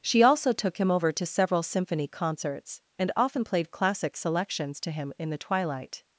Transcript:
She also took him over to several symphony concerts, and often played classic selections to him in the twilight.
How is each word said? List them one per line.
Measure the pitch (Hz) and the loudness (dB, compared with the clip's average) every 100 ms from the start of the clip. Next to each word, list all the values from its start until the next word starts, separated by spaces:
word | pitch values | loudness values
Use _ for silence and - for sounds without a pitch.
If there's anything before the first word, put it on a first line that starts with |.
She | - 226 | 2 6
also | 233 294 262 | 6 6 2
took | 226 190 - | 0 -2 0
him | 190 | 2
over | 180 160 | 4 2
to | 156 | 0
several | 175 - 185 175 | -2 0 2 0
symphony | 170 190 185 160 143 | 0 -2 0 -2 -4
concerts, | - 165 160 156 139 - - _ - | -2 -4 -2 -6 -8 -12 -18 _ -4
and | 185 | -2
often | - 262 277 | 0 0 0
played | 226 175 165 | 0 0 -2
classic | - 190 202 156 - | 0 -2 0 -4 -2
selections | 170 170 196 - 143 147 | -2 0 -2 -6 -6 -6
to | 170 | -6
him | 156 139 - | -6 -8 -6
in | 160 | -6
the | 151 | -6
twilight. | - 190 175 135 - - _ | -2 -2 -2 -4 -10 -16 _